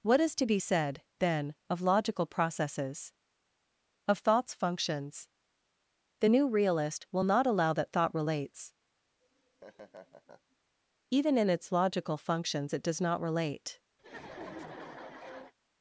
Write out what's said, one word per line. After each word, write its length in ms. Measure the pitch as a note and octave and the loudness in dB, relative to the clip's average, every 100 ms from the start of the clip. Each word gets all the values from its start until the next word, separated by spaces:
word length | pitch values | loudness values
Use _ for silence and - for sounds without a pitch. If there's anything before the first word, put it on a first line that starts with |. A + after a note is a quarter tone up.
What 160 | G#3 C4+ | 4 4
is 140 | D#4+ | 4
to 120 | - B3 | 0 2
be 120 | G3+ | 0
said, 460 | - F3 D3 C#3 _ _ | 2 0 0 -6 _ _
then, 360 | F3+ D#3 C#3+ - _ | 0 0 -4 -10 _
of 120 | F3 | -2
logical 440 | F3+ G3 G#3+ G3+ E3 | 2 2 2 -2 -2
processes? 880 | - E3 - D3 - C3+ D3 - _ _ _ _ _ _ _ _ _ - | 0 -2 0 -4 -2 -6 -6 -14 _ _ _ _ _ _ _ _ _ -2
Of 120 | G3+ | 0
thought's 340 | - A3+ - | 4 2 0
functions? 760 | - F3+ F3+ - D3 C#3+ - - _ _ _ _ _ _ _ _ _ | -4 -2 -2 -4 -4 -6 -12 -20 _ _ _ _ _ _ _ _ _
The 80 | G#3+ | 6
new 200 | A#3+ C#4+ | 6 6
realist 600 | G#3+ G3+ E3 D3+ - - | 4 4 2 0 -6 -4
will 120 | F#3 | 0
not 240 | F#3+ G#3 C4 | 2 4 4
allow 260 | G3+ D#3+ | 2 2
that 220 | D#3 - | 2 0
thought 200 | F3+ E3 | 0 0
relates. 600 | D#3+ D3+ D3+ C3+ - - _ _ _ _ _ _ _ _ _ F#2+ - G2+ F#2 F#2+ C2 _ - _ _ _ _ _ _ _ | 0 0 -2 -4 -10 -20 _ _ _ _ _ _ _ _ _ -20 -20 -20 -20 -20 -20 _ -20 _ _ _ _ _ _ _
Even 280 | B3+ D4+ B3+ | 2 4 2
in 120 | G#3 | 4
its 220 | E3+ - | 0 0
logical 460 | F3 F#3 F3+ - D3+ | 0 2 0 -4 -6
functions 560 | - E3 C3+ D3+ C#3+ | -2 -2 -2 -4 -4
it 100 | D3 | -4
does 160 | F3 E3 | -4 -2
not 220 | F3 F3 | -2 -2
relate. 580 | E3 E3 D#3+ - - - _ _ - - - - E4 D#4+ - - - - - - - C4 - _ _ _ | -2 -2 -2 -6 -12 -16 _ _ -20 -18 -16 -14 -14 -12 -14 -14 -16 -16 -16 -16 -16 -16 -18 _ _ _